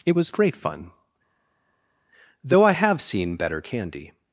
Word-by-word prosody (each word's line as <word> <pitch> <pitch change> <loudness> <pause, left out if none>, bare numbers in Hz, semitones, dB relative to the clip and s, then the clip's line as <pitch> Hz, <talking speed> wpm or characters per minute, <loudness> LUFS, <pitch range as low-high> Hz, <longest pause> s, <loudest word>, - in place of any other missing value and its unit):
It 175 0 +2
was 170 -1 +1
great 205 -5 0
fun, - - -9 1.5
though 185 +9 +5
I 210 - +7
have 200 - +2
seen 90 -4 -2
better 80 -2 -5
candy. 85 - -10
135 Hz, 140 wpm, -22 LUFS, -, 1.5 s, I